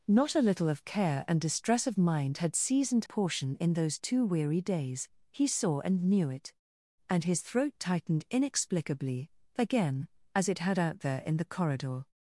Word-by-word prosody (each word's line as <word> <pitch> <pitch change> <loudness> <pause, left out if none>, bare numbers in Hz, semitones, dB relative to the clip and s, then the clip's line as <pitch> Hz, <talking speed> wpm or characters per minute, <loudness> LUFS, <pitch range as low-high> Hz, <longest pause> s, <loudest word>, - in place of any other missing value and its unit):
Not 265 +10 +5
a 315 - +5
little 190 - +3
of 150 -2 -2
care 170 -9 -1
and 170 -1 +3
distress 225 +9 +1
of 255 -6 -2
mind 155 -6 +2
had 170 -3 -1
seasoned 260 -4 +3
portion 160 -11 -2
in 170 0 +2
those 160 -3 0
two 250 +4 +1
weary 165 -3 0
days. 140 -9 -3 0.2
He 285 - +1
saw 195 - +1
and 185 +1 0
knew 185 -5 +3
it; 130 +1 -10 0.6
and 175 -3 +1
his 175 -3 +2
throat 270 +4 -1
tightened 170 -3 -1
inexplicably, 155 - -1 0.3
again, 180 - +1 0.3
as 195 -2 +2
it 190 -3 0
had 190 +2 0
out 165 -3 -1
there 135 -2 -2
in 155 - 0
the 170 +1 -1
corridor. 135 -7 -3
170 Hz, 175 wpm, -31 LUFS, 150-205 Hz, 0.6 s, Not